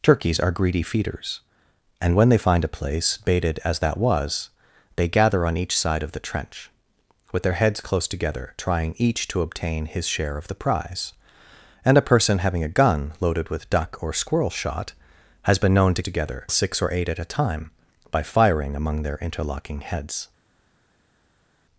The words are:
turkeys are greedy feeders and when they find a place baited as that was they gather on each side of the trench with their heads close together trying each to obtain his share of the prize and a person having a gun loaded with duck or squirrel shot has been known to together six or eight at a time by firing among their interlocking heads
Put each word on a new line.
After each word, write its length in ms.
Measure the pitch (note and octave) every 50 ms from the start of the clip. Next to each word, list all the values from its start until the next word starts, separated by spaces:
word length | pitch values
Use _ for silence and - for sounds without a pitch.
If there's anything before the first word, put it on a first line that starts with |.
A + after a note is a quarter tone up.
| -
turkeys 360 | - C#3+ - - F2 E2 -
are 120 | - F#2
greedy 300 | F2 - F#2+ F2+ F2+ F2
feeders 600 | D#2+ - - A2 G2 F2+ - - - - - - _ _ _ _ _ _ _ _ _ _ _ _
and 140 | - F2 F2
when 140 | G2 A2+ B2
they 80 | A#2+
find 260 | G#2 - G2 F2 F2 D2+
a 140 | D2+ -
place 420 | - D2 C#2 D2 E2 - - - -
baited 400 | - - F2+ F2 D#2+ E2 D#2+ - -
as 140 | E2+ D#2+ -
that 200 | - D#2 D#2 -
was 500 | A2 B2 G2 D2 C#2+ C#2+ - - - - _ _ _ _ _ _ _ _ _
they 120 | - F2
gather 380 | F2 - G#2+ A2 A2 G2+ F#2 E2+
on 120 | E2 E2
each 200 | E2 F2+ - -
side 240 | - - E2 D#2 D#2
of 120 | D2+ D2 -
the 60 | -
trench 520 | - - - D#2 - - - - - - _ _ _ _ _ _ _ _ _ _ _ _
with 120 | - - -
their 180 | F#2 F2 E2+
heads 180 | A2 A2 - -
close 280 | - - G2 F2+ -
together 480 | - - F2 E2+ D#2 C#2 B1+ B1+ - _
trying 380 | - - F#2 F2+ E2 D#2+ D#2+ -
each 300 | - A#2 A#2 A2+ - -
to 160 | - - F#2 E2
obtain 420 | D#2+ - - - E2 D#2+ D#2 D#2
his 220 | D2+ - F2+ E2
share 300 | - - - D#2+ D2 C#2+
of 100 | D2 -
the 80 | - -
prize 580 | _ - C#3 A2+ D#2 - - F2+ - - - - _ _ _ _ _ - - - - - - _ _ _
and 140 | B2 C3+ C#3+
a 100 | - -
person 300 | B2 A#2 - - G2+ F2+
having 240 | F2 F#2+ F2+ F2 D#2+
a 120 | D#2 -
gun 380 | - C3+ B2+ E2+ D2 C#2 C#2+ D#2 -
loaded 300 | F#2 E2+ E2 E2+ D#2+ -
with 200 | E2 D#2 - _
duck 320 | - E2+ D#2 - - -
or 100 | - D#2
squirrel 380 | D#2 - - - D#3 E3 C#3 F2
shot 440 | - - - D2+ D#2 D#2+ - - - _ _ _ _ _ _ _ _ _ -
has 160 | - G2+ F#2+
been 140 | - F#2+ F#2+
known 200 | G2 F#2+ F#2 F2
to 80 | F#2
together 480 | F2+ - E2 D#2+ D#2 - B1+ - - -
six 340 | - - E3+ D#3 - -
or 100 | - -
eight 160 | - F2+ F2 -
at 120 | D#2+ E2+
a 100 | E2 _
time 400 | - - D3 A2 D#2+ D#2 D#2 D2+ _ _ _ _ _ _ _ _
by 120 | - D#2
firing 520 | D2+ - - A2+ A2+ G#2 E2 D#2 D2 C#2 C#2+
among 280 | C#2+ D2+ D#2 D2+ D2+
their 160 | D2+ D2 C#2+ -
interlocking 640 | F2 E2+ - - D#2 D2 C2+ C#2 _ - D2+ D2
heads 460 | - - F#2 D#2 C#2+ D2+ - - - _ _ _ _ _ _ _ _ _ _ _ _ _ _ _ _ _ _ _ _ _ _ _ _ _ _ _ _ _ _